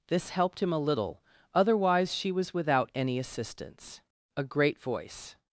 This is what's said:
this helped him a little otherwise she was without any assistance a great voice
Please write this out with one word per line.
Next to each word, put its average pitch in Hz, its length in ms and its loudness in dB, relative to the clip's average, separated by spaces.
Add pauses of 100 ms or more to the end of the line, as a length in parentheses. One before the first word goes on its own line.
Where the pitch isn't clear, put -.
this 175 220 -2
helped 185 320 -2
him 180 120 0
a 160 60 0
little 127 420 -2 (320)
otherwise 185 600 4
she - 180 -2
was 180 220 -2
without 147 420 2
any 131 240 0
assistance - 800 -10 (340)
a 143 80 -2
great 143 360 2
voice - 560 -8 (200)